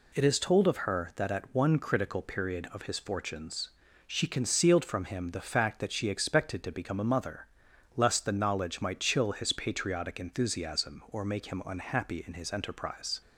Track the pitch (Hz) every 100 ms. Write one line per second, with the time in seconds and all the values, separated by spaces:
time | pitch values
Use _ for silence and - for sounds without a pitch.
0 | _ - 139 139 - 185 185 139 - 92
1 | 85 - 98 98 - 127 147 151 - 110
2 | 98 95 - - 92 87 85 98 - 95
3 | - 92 - 78 80 - - _ _ -
4 | - - 160 135 120 - 170 175 - 101
5 | 92 92 87 92 - 123 110 - 104 -
6 | 107 98 - - - 95 92 85 - 98
7 | 110 131 82 76 - _ _ - _ -
8 | 123 - - 101 104 98 87 - 95 95
9 | - 147 110 - 113 - - - 98 87
10 | 87 - 90 - 117 - 80 78 73 73
11 | - 110 101 104 - 95 - 92 - 127
12 | - 85 - 87 85 101 - - 80 -
13 | - - _